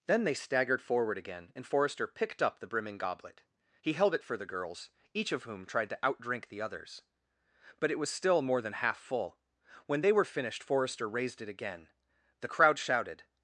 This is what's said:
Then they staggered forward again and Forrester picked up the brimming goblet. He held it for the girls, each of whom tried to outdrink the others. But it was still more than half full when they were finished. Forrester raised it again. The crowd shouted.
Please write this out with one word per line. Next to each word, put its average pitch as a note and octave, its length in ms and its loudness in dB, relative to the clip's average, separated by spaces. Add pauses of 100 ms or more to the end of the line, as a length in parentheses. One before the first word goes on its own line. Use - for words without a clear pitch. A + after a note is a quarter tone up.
Then A3+ 160 4
they D#3+ 100 2
staggered B2+ 480 0
forward A#2 360 2
again F2 380 -10
and B2+ 100 -10
Forrester C#3 420 2
picked - 340 -4
up B2 180 0
the G#2 80 -12
brimming G#2+ 300 -4
goblet. F2+ 460 -8 (380)
He D#3 120 0
held F#3 200 4
it - 100 -2
for A#2+ 140 -4
the G2 80 -8
girls, F2+ 460 -8 (220)
each G#3+ 180 -4
of C#3+ 120 -4
whom G2 220 -10
tried A2 240 -2
to - 140 -8
outdrink A#2+ 440 -2
the G#2 140 -8
others. F#2+ 400 -10 (800)
But D#3 120 2
it D3+ 80 -2
was C#3+ 100 -2
still F3+ 320 4
more B2+ 200 2
than G#2+ 120 -6
half A2+ 240 0
full G#2+ 400 -4 (480)
when D3 160 0
they G3 120 4
were G3+ 140 6
finished. - 380 -6
Forrester C3 440 0
raised A#2+ 340 -4
it G#2 80 -8
again. G2 400 -10 (520)
The B2 60 -8
crowd D#3 320 6
shouted. G#2 440 -2 (200)